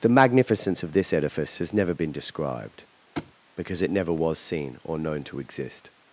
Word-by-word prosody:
The 115 - +5
magnificence 125 -7 +6
of 85 -3 -7
this 95 -1 +3
edifice - - 0
has 85 +4 -4
never 100 -4 +2
been 80 -2 -3
described, 65 -3 -6 0.7
because 95 0 -4
it - - +2
never 95 -4 +1
was 80 -1 0
seen 70 -7 -3
or 80 - -4
known 75 -3 -4
to 70 - -9
exist. 65 - -9
85 Hz, 175 wpm, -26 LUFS, 75-100 Hz, 0.7 s, magnificence